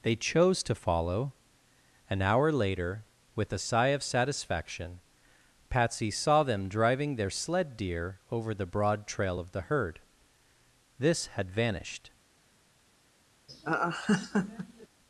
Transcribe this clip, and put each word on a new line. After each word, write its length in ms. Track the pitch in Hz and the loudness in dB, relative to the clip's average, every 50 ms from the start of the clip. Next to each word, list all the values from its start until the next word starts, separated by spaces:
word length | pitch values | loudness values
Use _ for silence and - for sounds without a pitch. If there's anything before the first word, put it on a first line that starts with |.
| - | 2
They 120 | 117 117 | 0 0
chose 480 | 113 - - - 160 175 185 190 - - | 0 -2 0 4 6 6 6 4 0 -2
to 120 | - 117 | -4 -4
follow. 580 | - - 92 85 82 82 87 90 104 135 143 - _ _ _ _ _ _ _ _ _ _ _ _ _ _ - | -2 0 2 2 2 2 0 0 0 -2 -4 -6 _ _ _ _ _ _ _ _ _ _ _ _ _ _ -4
An 120 | 98 95 | -2 0
hour 300 | 95 98 107 127 147 160 | 2 4 4 4 4 4
later, 540 | 151 131 104 98 95 90 87 87 95 110 107 _ _ _ _ _ _ | 2 2 2 0 0 -2 -2 -4 -4 -6 -10 _ _ _ _ _ _
with 180 | - 104 - 104 | -4 -2 -2 -2
a 40 | |
sigh 300 | 95 - - 127 113 123 | -6 -2 0 2 4 4
of 160 | 135 143 135 - | 4 2 0 -2
satisfaction, 960 | - - 123 123 139 139 - - - 92 82 - - - - 87 85 90 90 _ _ _ _ _ _ - _ _ _ _ _ _ _ | -2 0 0 0 0 -2 -6 -4 -4 -4 -4 -4 -6 -10 -10 -10 -12 -12 -16 _ _ _ _ _ _ -20 _ _ _ _ _ _ _
Patsy 420 | - 127 117 113 - - 117 107 | 2 2 2 2 0 -2 -4 -4
saw 320 | - - - 156 147 151 156 | -2 0 2 4 4 4 4
them 240 | 135 110 98 95 | 2 0 -2 -2
driving 480 | 95 95 110 113 117 131 131 147 147 139 | -2 2 4 4 4 4 2 0 -4 -2
their 140 | 110 101 98 | -2 -2 -2
sled 480 | - - - - 170 185 180 147 120 | -2 -4 -4 -2 0 0 0 -2 -4
deer 420 | 110 104 90 85 85 85 90 95 - _ _ | -4 -4 -2 -2 -2 -4 -4 -6 -10 _ _
over 240 | 120 117 110 110 107 | -4 -4 -2 -4 -4
the 120 | 95 98 | -4 -6
broad 420 | 87 - 104 104 104 107 107 104 | -2 0 2 2 2 2 0 -4
trail 320 | - - - 104 92 90 | -10 -4 -2 0 0 0
of 140 | 92 85 90 | -4 -6 -6
the 100 | - 98 | -8 -8
herd 380 | 87 - 151 143 110 85 78 - - _ _ _ _ _ _ _ _ _ _ _ _ _ _ _ _ _ _ - | -4 -2 0 0 0 -2 -6 -10 -20 _ _ _ _ _ _ _ _ _ _ _ _ _ _ _ _ _ _ 0
this 280 | 123 160 165 - - | 2 2 2 2 -2
had 220 | - - - 98 92 | -6 -4 -6 -6 -2
vanished. 640 | 92 110 117 117 98 - - - - - - - _ _ _ _ _ _ _ _ _ _ _ _ _ _ _ _ _ _ _ _ _ _ _ _ _ _ _ - - - - 147 165 123 147 175 165 - - - 208 185 - - - 208 185 - - - - - - - - - _ _ _ | 0 0 2 2 0 -2 -6 -10 -12 -14 -16 -20 _ _ _ _ _ _ _ _ _ _ _ _ _ _ _ _ _ _ _ _ _ _ _ _ _ _ _ -20 -20 -12 -4 -4 -2 0 0 -2 -4 -4 0 0 0 0 0 -2 -2 -2 -2 -2 -8 -12 -14 -14 -16 -20 -20 -20 _ _ _